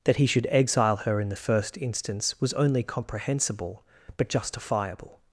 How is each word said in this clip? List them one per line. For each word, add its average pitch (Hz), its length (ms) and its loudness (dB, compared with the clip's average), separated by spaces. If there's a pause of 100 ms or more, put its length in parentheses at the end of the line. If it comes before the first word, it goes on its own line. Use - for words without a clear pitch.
That 127 120 6
he 143 80 6
should 120 240 2
exile 120 480 4
her 104 220 0
in 101 100 -2
the 98 60 -4
first 107 440 0
instance 110 640 -4
was 127 120 0
only 135 300 2
comprehensible 107 1000 -4 (340)
but 123 120 0
justifiable. - 920 -4 (140)